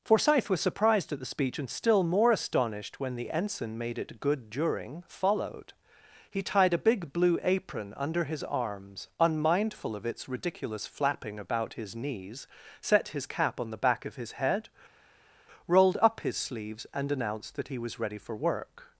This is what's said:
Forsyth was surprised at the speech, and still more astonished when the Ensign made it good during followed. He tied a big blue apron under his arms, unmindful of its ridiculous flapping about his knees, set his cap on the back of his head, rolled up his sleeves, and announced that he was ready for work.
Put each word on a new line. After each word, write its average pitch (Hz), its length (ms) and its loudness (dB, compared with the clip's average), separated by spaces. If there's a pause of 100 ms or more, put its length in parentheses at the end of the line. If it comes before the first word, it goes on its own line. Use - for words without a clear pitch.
Forsyth 277 460 4
was 180 100 2
surprised 214 540 0
at 135 60 -6
the 135 60 -10
speech, - 340 -4
and 139 100 -6
still 214 340 2
more 196 280 4
astonished 117 680 -2
when 131 160 -4
the 120 160 -6
Ensign 135 460 -4
made 117 220 -4
it 117 200 -8
good 139 300 -2
during 127 580 -4
followed. - 680 -2 (560)
He 190 120 -2
tied 185 320 4
a 175 140 2
big 196 240 2
blue 175 320 4
apron 123 540 -2
under 160 260 0
his 139 180 -4
arms, 101 680 -4 (100)
unmindful 165 760 2
of 101 100 -6
its - 240 -4
ridiculous 123 580 -4
flapping 139 500 -2
about 113 360 -4
his 104 200 -8
knees, 113 540 -8 (320)
set - 300 2
his 147 160 -6
cap - 340 -2
on 113 100 -2
the 110 80 -6
back 120 280 2
of 107 100 -8
his 123 180 -10
head, 156 360 -2 (960)
rolled 185 340 6
up 226 180 6
his 127 180 -2
sleeves, 110 560 -6
and 139 180 -2
announced 110 440 -4
that 131 140 -4
he 131 100 -4
was 117 200 -6
ready 107 180 -2
for 110 180 -8
work. 117 520 -4 (120)